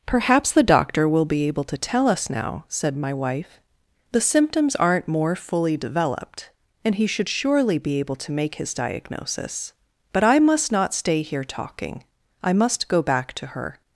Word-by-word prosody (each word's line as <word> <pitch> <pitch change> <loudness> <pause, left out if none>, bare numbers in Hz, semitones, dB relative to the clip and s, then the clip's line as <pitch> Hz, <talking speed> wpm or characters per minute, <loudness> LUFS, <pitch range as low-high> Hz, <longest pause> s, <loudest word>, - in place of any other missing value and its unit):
"Perhaps 250 +2 +4
the 310 - +6
doctor 155 - +4
will 160 +1 +3
be 150 -1 -1
able 150 -1 -2
to 145 - -6
tell 250 - +1
us 200 -8 +1
now," - - -6
said 150 -3 -2
my 140 -1 -4
wife. 135 +4 -5 0.5
"The 235 - +2
symptoms 300 +1 +3
aren't 180 -7 +2
more 160 +2 0
fully 165 -4 -2
developed, 165 +2 -4 0.3
and 220 -2 +1
he 215 +1 +1
should 205 0 -2
surely 275 - +2
be 145 -1 -3
able 140 -1 -4
to 135 - -9
make 150 +1 -3
his - - -5
diagnosis. - - -6 0.4
But 190 - +2
I 245 +7 +7
must 305 -3 +4
not 195 -3 +1
stay 160 -3 0
here 155 -3 -5
talking. 135 - -10 0.4
I 180 - +1
must 235 +5 +2
go 175 -2 +2
back 130 -3 -1
to - - -9
her." - - -10
170 Hz, 180 wpm, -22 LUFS, 150-240 Hz, 0.5 s, I